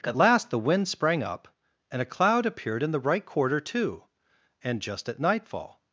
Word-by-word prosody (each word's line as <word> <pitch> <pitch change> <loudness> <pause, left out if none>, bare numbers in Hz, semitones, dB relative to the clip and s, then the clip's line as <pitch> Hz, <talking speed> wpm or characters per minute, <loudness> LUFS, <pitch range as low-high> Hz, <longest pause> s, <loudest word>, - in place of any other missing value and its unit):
At 120 +1 -3
last 230 - +6
the 120 - 0
wind 175 - +2
sprang 160 -5 +1
up - - -8 0.4
and 130 - -4
a - - 0
cloud 210 - +3
appeared 115 - -3
in 155 - 0
the 150 - 0
right 160 +9 0
quarter, 145 -3 0
too, 210 +9 -4 0.6
and 120 -3 -3
just 100 +3 -7
at 120 - -7
nightfall. 205 +8 -2
155 Hz, 190 wpm, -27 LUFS, 125-200 Hz, 0.6 s, last